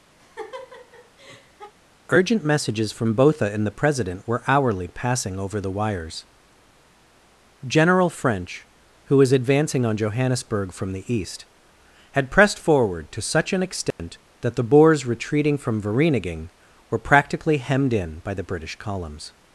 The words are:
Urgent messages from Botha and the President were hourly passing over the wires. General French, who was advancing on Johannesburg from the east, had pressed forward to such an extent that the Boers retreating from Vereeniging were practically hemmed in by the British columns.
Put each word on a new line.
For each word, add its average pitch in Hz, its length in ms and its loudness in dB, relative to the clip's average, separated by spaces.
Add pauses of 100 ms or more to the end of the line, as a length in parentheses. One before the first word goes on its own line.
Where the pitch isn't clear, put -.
(2000)
Urgent 190 340 2
messages 120 480 -2
from 113 220 -2
Botha 131 320 4
and 104 200 -2
the 101 60 -2
President 110 540 -2
were 117 200 -4
hourly 123 400 0
passing 104 540 -4
over 98 200 -4
the 95 120 -4
wires. 95 520 -6 (1400)
General 170 440 4
French, 98 580 -4 (380)
who 143 100 2
was 135 160 6
advancing 139 520 2
on 110 120 0
Johannesburg 107 760 -2
from 95 200 -6
the 95 200 -6
east, 101 340 -6 (680)
had 135 180 -2
pressed 202 300 4
forward 104 500 2
to 110 120 -10
such - 300 -2
an 185 100 0
extent - 560 -8 (240)
that 120 120 -2
the 127 100 -2
Boers 147 400 6
retreating 147 540 -2
from 110 240 -2
Vereeniging 104 680 0 (400)
were 113 100 -2
practically 147 580 2
hemmed 131 340 0
in 87 280 -4
by 101 140 -8
the 92 100 -6
British 80 320 -10
columns. 85 560 -10 (220)